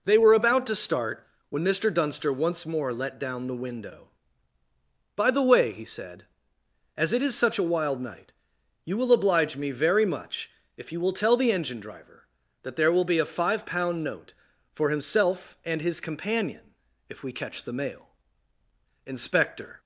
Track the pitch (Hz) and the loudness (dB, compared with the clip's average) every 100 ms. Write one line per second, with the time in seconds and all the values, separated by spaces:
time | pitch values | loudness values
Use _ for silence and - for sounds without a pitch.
0 | - 220 220 220 233 254 247 208 - 139 | 6 6 8 8 6 2 0 -4 0 -2
1 | 113 - _ _ _ 147 180 196 214 165 | -2 -6 _ _ _ -2 0 2 2 2
2 | 151 - 151 131 160 175 156 160 135 117 | 0 0 -2 0 -2 -2 -4 -2 -2 -4
3 | 135 123 131 127 127 123 127 120 101 - | -6 -6 -6 -6 -6 -6 -6 -8 -12 -14
4 | - _ _ _ _ _ _ _ _ _ | -20 _ _ _ _ _ _ _ _ _
5 | _ - 226 254 254 240 127 98 110 - | _ 0 0 2 6 6 4 -4 -10 -10
6 | 92 90 - _ _ _ _ _ _ - | -10 -14 -20 _ _ _ _ _ _ -6
7 | 156 240 277 - 226 - 170 165 151 131 | -2 0 0 2 2 0 0 0 -2 -4
8 | 123 87 - _ _ _ _ _ - 208 | -6 -12 -20 _ _ _ _ _ -6 -2
9 | 247 226 196 170 151 139 143 123 160 202 | 4 4 4 2 0 -4 -6 0 2 2
10 | 214 131 85 - - _ _ - - 170 | 0 -2 -8 -12 -12 _ _ -16 -10 -4
11 | 180 185 214 233 254 190 139 117 101 87 | -2 0 2 4 4 2 -2 -6 -10 -16
12 | - - _ _ _ _ 131 127 156 180 | -20 -20 _ _ _ _ -8 2 4 4
13 | 175 165 151 - 175 214 - 175 175 170 | 2 2 0 0 0 0 -4 -2 -2 -2
14 | 147 95 - _ _ _ _ - 151 151 | -4 -6 -14 _ _ _ _ -2 0 0
15 | - 220 185 185 - - 165 160 170 165 | 0 2 2 0 -10 -14 -6 -4 -2 -2
16 | - 151 202 226 175 - - _ _ _ | -6 -8 -4 -2 -4 -8 -20 _ _ _
17 | _ - 135 123 120 - - 123 139 78 | _ -10 -10 -8 -8 -8 -8 -6 -6 -8
18 | _ _ _ _ _ _ _ _ _ _ | _ _ _ _ _ _ _ _ _ _
19 | - 131 - 175 151 - 139 - | -10 -8 -2 0 0 -6 -16 -16